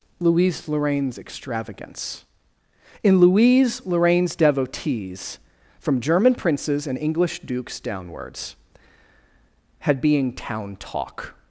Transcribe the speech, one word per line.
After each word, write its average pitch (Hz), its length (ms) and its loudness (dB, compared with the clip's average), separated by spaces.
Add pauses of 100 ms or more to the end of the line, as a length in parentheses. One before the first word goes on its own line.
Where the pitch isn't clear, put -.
(180)
Louise 175 480 2
Lorraine's 143 500 -2
extravagance, - 1080 -10 (760)
in 190 160 6
Louise 233 680 6
Lorraine's 175 500 2
devotees, 131 1040 -2 (400)
from 139 200 0
German 180 360 2
princes 143 500 -2
and 131 120 -4
English 160 420 -2
dukes 127 400 -8
downwards, 87 760 -10 (1200)
had 139 200 0
being 143 320 2
town 107 480 -8
talk. - 540 -8 (160)